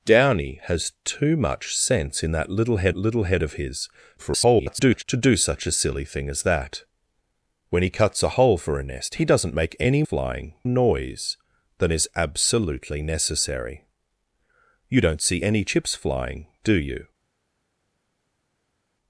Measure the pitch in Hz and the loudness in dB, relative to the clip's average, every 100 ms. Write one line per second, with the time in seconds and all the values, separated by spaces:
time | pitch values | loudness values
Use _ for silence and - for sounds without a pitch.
0 | - 110 139 101 69 - - 85 - _ | 6 6 6 2 -4 -10 -4 -2 -2 _
1 | - - 143 160 87 - - - - 120 | -10 -2 0 2 0 -2 -6 -2 0 0
2 | 71 - 80 80 76 98 117 107 92 90 | -2 -4 -2 -2 -2 -2 0 2 0 0
3 | 107 117 92 90 78 - 67 - - _ | -2 0 0 0 -2 -4 -8 -8 -12 _
4 | - _ - - 120 117 - - 127 110 | -20 _ -6 2 4 4 2 2 2 2
5 | - 127 135 104 - 73 - 76 - 69 | -2 0 2 4 2 -2 -4 -2 -2 -4
6 | 69 71 69 69 98 80 65 - _ _ | -6 -6 -6 -2 0 0 -2 -14 _ _
7 | _ _ _ _ _ _ _ 87 90 - | _ _ _ _ _ _ _ 0 0 2
8 | 107 - 82 - 127 90 - 69 67 64 | 0 2 -2 4 4 4 0 -4 -4 -8
9 | - - 160 143 90 76 82 - 120 143 | -10 -4 2 2 2 -2 -2 0 0 2
10 | 151 71 65 64 67 - 123 123 120 71 | 0 -2 -4 -6 -12 -8 -2 2 4 2
11 | 64 - - - _ _ _ _ 87 80 | -2 -8 -8 -10 _ _ _ _ 0 2
12 | - - 80 - - 117 92 69 - 73 | 0 0 -2 0 0 2 0 -4 -6 -6
13 | 76 80 - 76 - 65 58 71 _ _ | -4 -2 -2 -2 -2 -4 -8 -12 _ _
14 | _ _ _ _ _ _ _ _ _ 123 | _ _ _ _ _ _ _ _ _ 4
15 | 85 76 - 90 95 110 98 165 - - | 4 0 -2 0 2 0 0 -2 -2 -6
16 | - 67 62 73 82 _ 110 98 69 60 | -4 -4 -6 -10 -16 _ 2 2 0 -8
17 | 71 _ _ _ _ _ _ _ _ _ | -12 _ _ _ _ _ _ _ _ _
18 | _ _ _ _ _ _ _ _ _ _ | _ _ _ _ _ _ _ _ _ _